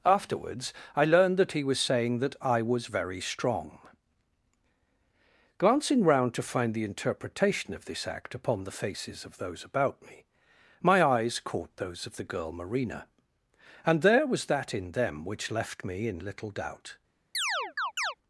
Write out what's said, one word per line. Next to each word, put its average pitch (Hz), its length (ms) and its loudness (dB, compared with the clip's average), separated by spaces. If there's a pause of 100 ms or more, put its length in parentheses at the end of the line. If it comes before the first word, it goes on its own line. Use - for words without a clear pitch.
Afterwards 127 680 0 (220)
I 147 100 6
learned 180 320 6
that 190 140 2
he 151 120 -2
was 135 160 2
saying 120 400 2
that 135 220 -2
I 123 200 2
was 117 260 0
very 92 340 -4
strong. 90 580 -4 (1800)
Glancing 254 440 4
round 131 300 6
to - 80 -4
find 120 320 -2
the 110 100 -2
interpretation - 920 -2
of - 100 -16
this - 220 -8
act - 260 -10
upon 104 300 -2
the 95 140 -12
faces - 480 -8
of 87 120 -18
those 90 260 -10
about 135 380 -2
me, - 240 -20 (560)
my 180 220 6
eyes 117 360 2
caught - 380 -8
those 90 300 -8
of - 80 -14
the - 80 -8
girl 82 280 -6
Marina, 92 560 -6 (760)
and 165 160 4
there 226 240 6
was 240 200 -2
that 139 280 -2
in 92 200 -6
them 87 300 -2
which - 280 -6
left - 340 -6
me 98 220 -4
in 95 120 -4
little 101 300 -10
doubt. - 480 -10 (1300)